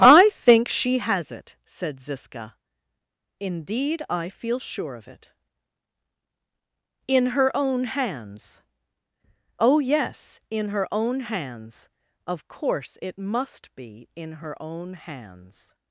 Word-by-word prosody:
"I 330 +12 +12
think 240 - +7
she 250 +2 +2
has 250 - -1
it," - - -14
said 150 -7 -7
Ziska. 130 -5 -10 0.8
"Indeed 210 - -3
I 175 -1 -2
feel 230 +5 -3
sure 260 - -5
of - - -17
it." - - -21 1.8
"In 255 -1 +3
her 265 -1 +4
own 265 -3 +1
hands?" 165 - -5 1.0
"Oh 255 +7 +6
yes; 295 +1 -1
in 215 -1 -3
her 200 -2 -1
own 230 +5 0
hands. 130 - -7 0.4
Of 180 -3 -6
course 140 - -4
it 185 +1 -9
must 235 +7 -4
be 120 -2 -16
in 160 -2 -11
her 155 -2 -9
own 170 +3 -9
hands." 105 - -15
195 Hz, 120 wpm, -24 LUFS, -, 1.8 s, I